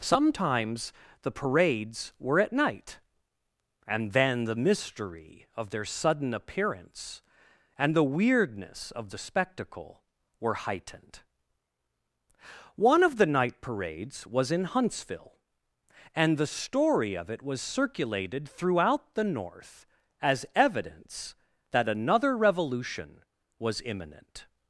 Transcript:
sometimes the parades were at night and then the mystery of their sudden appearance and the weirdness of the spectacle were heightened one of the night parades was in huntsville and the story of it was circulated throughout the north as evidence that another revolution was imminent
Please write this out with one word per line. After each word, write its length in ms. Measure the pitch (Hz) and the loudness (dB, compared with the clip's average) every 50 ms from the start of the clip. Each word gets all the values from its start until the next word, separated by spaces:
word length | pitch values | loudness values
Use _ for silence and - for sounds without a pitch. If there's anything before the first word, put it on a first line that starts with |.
sometimes 880 | - - 262 269 294 311 285 - 196 151 127 120 110 107 117 117 - - _ - - - - _ | 2 2 4 4 4 2 2 2 0 2 2 0 0 -2 -6 -8 -8 -12 _ -20 -20 -20 -20 _
the 100 | _ 135 | _ -6
parades 800 | - - - 135 127 156 180 170 123 107 107 113 120 - - - _ | -6 -2 -2 2 4 4 4 4 2 0 -4 -6 -10 -12 -14 -14 _
were 220 | _ - 123 147 180 | _ -2 2 4 4
at 120 | 208 - | 2 2
night 480 | 226 269 302 - 107 98 _ - - - _ _ _ _ _ _ _ _ _ _ _ _ _ _ _ _ _ | 2 0 0 0 -2 -6 _ -18 -20 -20 _ _ _ _ _ _ _ _ _ _ _ _ _ _ _ _ _
and 280 | - 104 110 113 104 98 | -4 -2 -2 -2 2 2
then 320 | 131 135 135 123 120 117 | 2 4 4 2 -2 -2
the 100 | 110 110 | -2 -2
mystery 920 | 113 127 180 208 - - - - - 107 95 85 82 78 80 82 - - _ _ | 0 2 2 0 0 -2 -10 -8 -8 -10 -8 -10 -14 -18 -20 -20 -20 -20 _ _
of 140 | 113 113 98 | -10 -8 -6
their 160 | - 107 104 | -6 -6 -6
sudden 480 | - - - - 160 156 147 139 127 117 | -6 -6 0 2 2 2 2 -2 -4 -4
appearance 880 | 104 - - - 185 202 214 127 92 85 - _ - - - - - _ _ _ _ _ _ _ _ _ _ _ | -4 -8 -8 -4 -2 -2 -2 -4 -6 -12 -18 _ -16 -14 -14 -16 -18 _ _ _ _ _ _ _ _ _ _ _
and 160 | - 139 147 156 | 0 0 2 4
the 200 | 165 156 135 139 | 4 2 2 2
weirdness 800 | 165 214 247 262 240 202 135 110 101 95 - - - - - | 2 4 4 4 4 2 0 -4 -12 -12 -12 -12 -14 -14 -10
of 180 | - 120 110 98 | -10 -10 -10 -10
the 80 | 107 | -12
spectacle 840 | 98 - - _ 196 180 - _ - 104 _ - 90 78 - - _ _ _ _ _ _ _ _ _ | -14 -14 -4 _ -2 -2 -2 _ -12 -12 _ -10 -14 -14 -14 -18 _ _ _ _ _ _ _ _ _
were 140 | 117 113 104 | -2 -2 -2
heightened 680 | - - 113 104 90 _ - - 87 - _ - - _ _ _ _ _ _ _ _ _ _ _ _ _ _ _ _ _ _ _ _ _ _ _ _ - - - - - - _ | 0 -4 -6 -6 -6 _ -16 -20 -20 -20 _ -20 -20 _ _ _ _ _ _ _ _ _ _ _ _ _ _ _ _ _ _ _ _ _ _ _ _ -20 -20 -20 -20 -20 -20 _
one 280 | - 190 240 294 339 247 | 4 6 6 8 8 6
of 140 | 240 262 | 4 6
the 80 | 214 208 | 4 4
night 360 | 156 147 135 127 120 - _ | 6 6 4 2 2 0 _
parades 680 | - 131 117 101 92 82 78 80 101 135 - - - | -8 -6 -4 -4 -4 -4 -4 -6 -10 -10 -10 -16 -14
was 240 | - 113 127 131 123 | -2 0 0 2 2
in 140 | 160 175 190 | 0 -2 -2
huntsville 680 | 170 - 254 254 202 - - - - 95 78 - - _ _ _ _ _ _ _ _ _ _ _ _ _ - - - _ | 0 0 0 0 0 -2 -6 -10 -10 -12 -12 -12 -20 _ _ _ _ _ _ _ _ _ _ _ _ _ -20 -20 -8 _
and 240 | 160 160 160 160 | 2 2 2 4
the 140 | 139 151 - | 2 0 -2
story 640 | - - - - - 269 302 320 285 170 113 104 95 | -2 -10 -10 -4 0 2 2 4 2 2 0 -2 -4
of 120 | 85 85 | -6 -6
it 140 | 85 113 - | -8 -10 -8
was 180 | - 139 135 120 | -6 -8 -8 -6
circulated 880 | - - - 262 277 247 - - 147 113 104 98 95 92 123 143 151 | -8 -4 0 0 0 0 0 -4 -4 -2 -2 -2 -2 -4 -6 -8 -8
throughout 680 | 139 - - 170 185 180 170 175 220 277 285 _ _ _ | -8 -8 -2 0 2 4 4 4 4 2 0 _ _ _
the 80 | 220 214 | -2 -2
north 600 | 208 160 117 92 87 85 92 - - - - - _ _ _ _ _ _ _ | 0 -2 -2 -4 -8 -12 -18 -20 -20 -20 -20 -20 _ _ _ _ _ _ _
as 240 | - 143 135 127 - - _ | 2 2 2 0 -2 -2 _
evidence 800 | 208 269 277 180 113 87 - 78 78 - - - - - - - _ _ _ _ _ _ _ | 4 4 4 2 -2 -6 -6 -12 -18 -20 -16 -14 -14 -14 -14 -16 _ _ _ _ _ _ _
that 160 | - 123 117 | 0 2 2
another 480 | 110 107 107 110 143 202 233 254 277 262 | 2 0 0 2 2 2 4 4 2 0
revolution 880 | 226 220 208 180 180 170 139 123 123 123 - - - 82 73 73 - _ _ _ _ _ _ _ | 4 4 4 4 2 -2 -2 -2 -4 -4 -6 -8 -10 -10 -12 -16 -20 _ _ _ _ _ _ _
was 240 | _ 113 113 104 - - | _ -4 -2 -2 -2 -6
imminent 600 | 120 107 95 85 76 71 - - _ _ - - _ _ _ _ | -6 -6 -6 -8 -12 -16 -20 -20 _ _ -20 -20 _ _ _ _